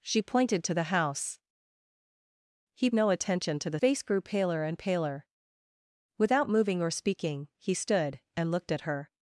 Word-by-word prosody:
She 220 -3 +1
pointed 245 -5 +2
to 175 - 0
the 170 -1 -1
house. 160 -7 0 1.3
He 255 - +2
no 215 -2 +4
attention 180 -4 0
to 165 - -3
the 155 -1 -3
face 265 - +3
grew 200 -2 0
paler 180 -5 -1
and 160 +2 -3
paler. 160 -7 -3 0.9
Without 255 +5 +4
moving 205 -5 +3
or 165 - +1
speaking 160 -6 -3
he 190 -3 -2
stood 155 - 0 0.2
and 165 -1 -1
looked 175 0 -2
at 155 - -1
her. 145 -2 -5
180 Hz, 160 wpm, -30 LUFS, 155-210 Hz, 1.3 s, no